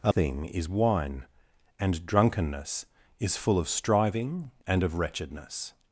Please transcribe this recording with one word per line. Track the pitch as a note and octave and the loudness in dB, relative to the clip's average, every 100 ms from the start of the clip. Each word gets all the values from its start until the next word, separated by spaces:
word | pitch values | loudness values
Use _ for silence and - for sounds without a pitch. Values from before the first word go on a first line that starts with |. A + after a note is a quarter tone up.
A | G#2+ | 2
thing | G2+ D2+ C2+ | 2 0 -2
is | D2+ F2 E2 | -6 -6 -4
wine, | G2 A#2 G2 C#2+ C2+ - _ _ _ _ _ | 2 2 2 -2 -6 -12 _ _ _ _ _
and | G2 E2 E2+ | -2 0 2
drunkenness | G#2 A2+ - D#2 C#2+ - - - _ _ _ | 4 4 2 -4 -4 -8 -12 -12 _ _ _
Is | G2+ - | -4 -2
full | - F#2+ | 2 2
of | D#2+ | 2
striving | - - G#2 G#2+ A2 B2+ F3+ C#3+ _ - | -4 2 4 4 0 -4 -6 -10 _ 0
and | F#2 | 2
of | F2+ E2+ | 2 0
wretchedness. | D#2+ - D2 D2+ D2 - - _ _ | -2 -4 -8 -10 -12 -12 -14 _ _